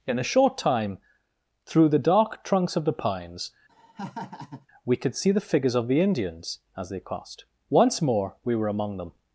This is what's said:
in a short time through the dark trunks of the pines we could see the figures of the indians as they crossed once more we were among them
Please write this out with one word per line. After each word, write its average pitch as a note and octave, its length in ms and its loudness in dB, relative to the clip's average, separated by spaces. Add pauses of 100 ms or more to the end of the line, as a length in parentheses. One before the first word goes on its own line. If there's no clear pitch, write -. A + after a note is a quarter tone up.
in B2 120 -2
a B2 40 -4
short C4 340 2
time A2 400 0 (680)
through D#3+ 240 4
the D3 100 4
dark F#3+ 440 2
trunks F#3 320 0
of D#3+ 100 -2
the D#3 80 0
pines F2+ 580 -6 (1300)
we B2 120 2
could - 180 -4
see - 160 2
the G3+ 100 2
figures C3 340 0
of A#2 120 0
the C3+ 140 2
indians G2+ 580 -2 (180)
as F2+ 120 -8
they F#2+ 100 -6
crossed - 460 -12 (240)
once G#3+ 320 4
more G#2+ 420 0
we A#2+ 120 0
were G#2+ 120 0
among G#2 300 -4
them F2 160 -10 (220)